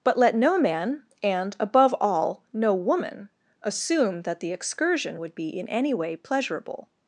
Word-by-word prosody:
But 250 Hz, -, +3 dB
let 240 Hz, -2 st, +6 dB
no 310 Hz, +11 st, +4 dB
man, 250 Hz, -, 0 dB, 0.2 s
and, 195 Hz, 0 st, -1 dB
above 260 Hz, +6 st, +5 dB
all, 190 Hz, -6 st, 0 dB
no 220 Hz, -2 st, +2 dB
woman, 270 Hz, -, -2 dB, 0.3 s
assume 210 Hz, -, 0 dB
that 170 Hz, 0 st, -5 dB
the 175 Hz, -2 st, -5 dB
excursion 305 Hz, -, -1 dB
would 165 Hz, 0 st, -10 dB
be 160 Hz, -1 st, -6 dB
in 185 Hz, -, -8 dB
any 255 Hz, +6 st, 0 dB
way 165 Hz, -6 st, -3 dB
pleasurable. 270 Hz, +8 st, -4 dB
215 Hz, 160 wpm, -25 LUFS, 180-270 Hz, 0.3 s, let